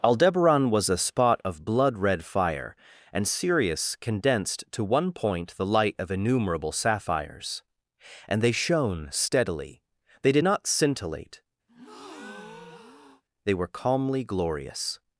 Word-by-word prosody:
Aldebaran 150 Hz, +2 st, +5 dB
was 105 Hz, -3 st, +3 dB
a 90 Hz, -, +2 dB
spot 120 Hz, +5 st, +3 dB
of 85 Hz, -5 st, -7 dB
blood 125 Hz, +1 st, +2 dB
red 95 Hz, -4 st, 0 dB
fire, 85 Hz, -6 st, -2 dB, 0.4 s
and 100 Hz, 0 st, -1 dB
Sirius 120 Hz, -, +1 dB
condensed 110 Hz, -2 st, -1 dB
to 110 Hz, -, -4 dB
one 155 Hz, -, +1 dB
point 90 Hz, -, -4 dB
the 95 Hz, -, -2 dB
light 110 Hz, 0 st, +2 dB
of -, -, -7 dB
innumerable 95 Hz, -6 st, -1 dB
sapphires. 110 Hz, -3 st, -2 dB, 0.6 s
And 100 Hz, -, -1 dB
they 120 Hz, +1 st, +4 dB
shone 105 Hz, -, 0 dB
steadily: -, -, 0 dB, 0.4 s
they 135 Hz, -, +5 dB
did 150 Hz, +5 st, +4 dB
not 195 Hz, +4 st, +1 dB
scintillate, 120 Hz, -, -1 dB, 2.0 s
they 100 Hz, -, +2 dB
were 90 Hz, -1 st, -2 dB
calmly 130 Hz, +6 st, -1 dB
glorious. 85 Hz, -9 st, -4 dB
105 Hz, 120 wpm, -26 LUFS, 90-130 Hz, 2.0 s, Aldebaran